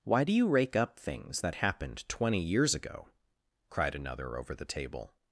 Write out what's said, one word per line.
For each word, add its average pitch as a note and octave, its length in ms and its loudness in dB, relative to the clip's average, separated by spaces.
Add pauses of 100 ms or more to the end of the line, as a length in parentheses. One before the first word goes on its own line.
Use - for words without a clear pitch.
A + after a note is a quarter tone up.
"Why A#2 200 4
do F3+ 100 2
you A#3 140 4
rake C3+ 280 4
up A2+ 220 2
things - 460 -6
that E2+ 140 0
happened C#2+ 520 -2
twenty A2 340 0
years G2+ 320 2
ago?" - 360 -8 (600)
cried C#2+ 260 0
another C2 420 -6
over B1+ 160 -8
the - 120 -8
table. C2 480 -8 (180)